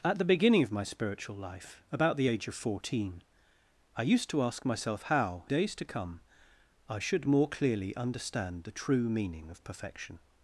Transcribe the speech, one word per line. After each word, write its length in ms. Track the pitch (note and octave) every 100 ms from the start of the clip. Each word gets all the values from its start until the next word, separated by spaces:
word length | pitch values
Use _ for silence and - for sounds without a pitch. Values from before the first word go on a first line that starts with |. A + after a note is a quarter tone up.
At 140 | E3+ F#3+
the 80 |
beginning 380 | F3+ F#3 A3 A3
of 80 | A#2
my 120 | G2+
spiritual 520 | G2 - G#2+ G2+ -
life, 480 | G2+ F#2+ F#2 - - _
about 260 | C#3+ D#3+ C#3+
the 100 |
age 220 | C3 A2 -
of 80 |
fourteen, 680 | - A#2+ G2 - B2 G2+ F2 _ _ _ _ _ _ _ -
I 60 |
used 260 | B2 A#3 -
to 120 | D#3
ask 240 | A#2+ -
myself 380 | C3+ A2 - G#2
how, 420 | - D3 G#2 F2+ -
days 280 | C#3+ G3+ -
to 100 | -
come, 340 | A#2+ F2+ E2+ _ _ _ _ _ _ -
I 120 | G#2+
should 260 | - F#3
more 240 | C3+ C#3+ D3
clearly 480 | - C#3 G#2+ F#2+ -
understand 680 | B2 A#2+ - B2 F#2 F2
the 80 | F#2+
true 360 | - - C3 A#2
meaning 420 | A2 G2 E2 D#2+
of 140 | F2
perfection. 540 | - F#2 G2+ - - - _ _